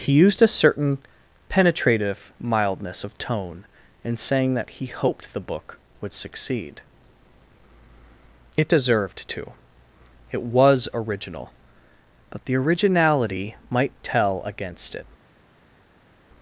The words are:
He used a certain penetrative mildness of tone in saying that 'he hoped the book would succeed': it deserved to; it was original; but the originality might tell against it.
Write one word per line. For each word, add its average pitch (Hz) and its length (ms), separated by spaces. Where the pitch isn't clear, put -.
He 143 120
used 180 280
a 226 60
certain 147 500
penetrative 120 680
mildness 101 640
of - 140
tone 95 480
in 120 140
saying 131 380
that 120 160
'he - 160
hoped - 480
the 95 120
book - 320
would 101 140
succeed': 92 680
it 156 140
deserved 123 600
to; - 240
it 113 140
was 127 500
original; 104 580
but - 140
the 131 100
originality 139 1000
might 127 340
tell 101 400
against 95 500
it. - 140